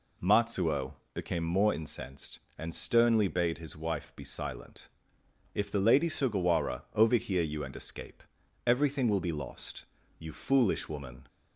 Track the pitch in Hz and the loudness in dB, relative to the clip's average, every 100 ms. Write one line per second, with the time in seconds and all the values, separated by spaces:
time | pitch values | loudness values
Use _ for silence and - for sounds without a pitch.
0 | _ _ 90 110 117 - 85 73 65 67 | _ _ 4 4 4 2 2 0 -2 -10
1 | _ 85 - 87 82 90 104 - 78 - | _ -8 -4 -2 0 2 2 0 -4 -6
2 | 65 69 - - _ - 82 85 - 117 | -8 -10 -14 -14 _ -8 -4 -4 2 4
3 | 117 113 98 87 87 78 80 78 80 78 | 4 2 2 2 0 -2 -6 -6 -4 -4
4 | - - 69 - 73 62 50 - - _ | -6 -8 -4 -2 -4 -6 -12 -16 -18 _
5 | _ _ _ _ _ 98 101 98 101 139 | _ _ _ _ _ -4 -2 2 4 4
6 | 160 - 131 101 87 82 69 64 - 107 | 2 0 0 2 2 2 0 -4 -6 2
7 | 110 120 - 90 80 76 67 65 - - | 4 4 2 0 0 -2 -6 -8 -8 -10
8 | 64 - - _ _ _ - 123 143 143 | -12 -14 -20 _ _ _ -2 0 0 2
9 | 120 101 85 76 62 - - - - _ | 2 2 0 -2 -6 -8 -10 -10 -16 _
10 | _ _ 80 - - 135 110 80 - 73 | _ _ -10 -10 2 4 4 2 -2 -6
11 | 67 64 65 _ _ | -6 -12 -18 _ _